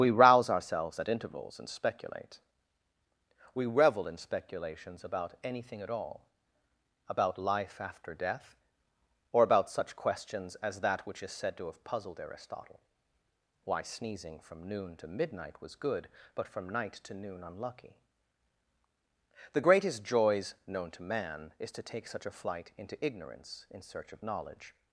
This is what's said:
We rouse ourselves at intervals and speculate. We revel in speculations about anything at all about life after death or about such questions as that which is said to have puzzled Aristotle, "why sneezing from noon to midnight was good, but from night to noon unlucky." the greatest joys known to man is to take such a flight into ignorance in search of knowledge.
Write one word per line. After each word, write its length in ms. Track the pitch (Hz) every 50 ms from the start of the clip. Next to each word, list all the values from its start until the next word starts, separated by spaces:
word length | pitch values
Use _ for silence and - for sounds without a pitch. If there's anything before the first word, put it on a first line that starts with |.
We 80 | 131 123
rouse 400 | 110 113 127 127 127 123 117 -
ourselves 480 | 104 90 - - 90 80 80 82 -
at 100 | - -
intervals 520 | 107 117 113 - - - 67 50 50 - -
and 100 | - -
speculate. 720 | - - - 117 - - - 50 50 - - - - - _ _ _ _ _ _ _ _ _ _ _ _ _ _ _ _ _ _ _ _ - - _
We 140 | 127 127
revel 400 | 120 113 135 151 151 113 104 87
in 100 | 82 82
speculations 880 | 85 - _ 110 92 - - - 87 85 80 78 - - 92 90 87 -
about 320 | 87 98 92 87 85 - - -
anything 360 | 131 123 123 120 - 120 104
at 120 | 98 95
all 340 | 117 110 90 73 - - _ _ _ _ _ _ _ _ _ _ _ _ _ _ _ _ _
about 300 | - - - 101 92 -
life 420 | - 95 98 101 101 101 - - -
after 360 | 104 95 - - - - 82
death 400 | 78 90 90 113 135 - - - _ _ _ _ _ _ _ _ _ _ _ _ _ _ _
or 120 | - 120 117
about 260 | 101 117 101 95 -
such 260 | - - - - -
questions 600 | - - 107 95 - - - 110 101 92 90 -
as 240 | - - 107 95 98
that 260 | 98 101 95 92 -
which 160 | 104 95 -
is 100 | 98 92
said 240 | - - - 98 90
to 100 | - 92
have 160 | 80 80 - _
puzzled 360 | - 123 113 98 98 85 80
Aristotle, 640 | 76 76 - - - _ - - - - - - _ _ _ _ _ _ _ _ _ _ _ _ _ _ _ _ _
"why 200 | 95 90 82 80
sneezing 560 | - - - 120 113 107 - - 82 80 76
from 280 | - - 85 82 85
noon 300 | 95 104 101 95 90 85
to 100 | - -
midnight 540 | 80 87 120 170 - 110 87 80 73 - -
was 140 | - 76 -
good, 340 | _ - 143 113 90 82 - - - - - _
but 140 | - 110
from 200 | - - 107 92
night 260 | 90 101 120 113 95 -
to 200 | - - - 104
noon 300 | 98 101 101 92 90 90
unlucky." 560 | 85 87 95 117 123 123 - - - - _ _ _ _ _ _ _ _ _ _ _ _ _ _ _ _ _ _ _ _ _ _ _ _ _ _ _ _ - - - -
the 80 | 147
greatest 460 | 131 165 190 196 196 190 135 110 101
joys 500 | - 127 117 110 107 104 101 95 - - _ _
known 280 | - 98 95 87 82 -
to 100 | - 87
man 500 | 90 113 110 95 82 78 76 78 85 - _
is 140 | - - -
to 100 | - -
take 240 | - - 113 -
such 180 | - - - -
a 60 | 123
flight 400 | - - - 104 87 85 82 - _
into 200 | - 101 95 - -
ignorance 640 | 151 151 120 98 80 65 57 - - - - - - _
in 100 | - 101
search 320 | - - - 80 78 -
of 100 | - -
knowledge. 540 | 104 110 107 90 73 73 71 - - - _ _ _ _